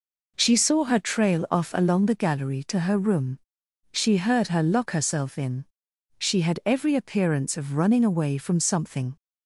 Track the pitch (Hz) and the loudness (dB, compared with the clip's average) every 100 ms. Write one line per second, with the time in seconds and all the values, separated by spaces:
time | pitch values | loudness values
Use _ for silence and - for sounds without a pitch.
0 | _ _ _ - - 233 - 302 254 240 | _ _ _ -4 2 2 4 2 2 0
1 | - - 208 165 - 175 165 - 180 180 | 0 0 2 2 0 0 0 0 2 2
2 | 208 220 185 143 135 135 139 196 175 202 | 2 0 0 -2 -4 -6 -4 -4 0 0
3 | 202 180 131 131 _ _ _ _ _ - | 0 0 -2 -6 _ _ _ _ _ -4
4 | 226 196 196 247 208 170 160 226 240 170 | 0 2 2 0 2 0 2 0 0 -4
5 | - 156 135 - 131 127 - _ _ _ | -2 -4 -4 -6 -6 -6 -10 _ _ _
6 | _ _ - 196 165 170 - 262 302 277 | _ _ -2 0 0 0 -2 0 0 -2
7 | - 208 180 147 135 - 143 139 180 247 | -2 -2 0 0 -2 -6 -4 0 2 4
8 | 233 170 147 139 - 175 - 180 - 139 | 2 0 -2 -2 -2 0 0 -2 -2 -6
9 | 127 135 _ _ | -6 -8 _ _